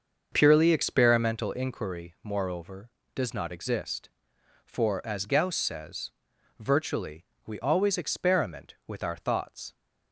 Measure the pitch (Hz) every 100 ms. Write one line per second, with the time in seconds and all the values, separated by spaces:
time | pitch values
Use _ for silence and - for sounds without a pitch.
0 | _ _ _ - 147 151 165 160 - -
1 | 120 120 117 113 104 123 131 - 101 87
2 | 85 _ 107 101 92 87 85 95 113 _
3 | _ - 123 107 85 85 117 113 - -
4 | - _ _ _ _ _ _ - 110 95
5 | - 101 104 135 185 - - 78 80 -
6 | - _ _ _ _ _ 110 143 - 131
7 | 87 78 _ _ - 107 131 175 202 190
8 | 151 - 175 185 107 73 78 - - 104
9 | 90 85 - 104 - - - _ _ _
10 | _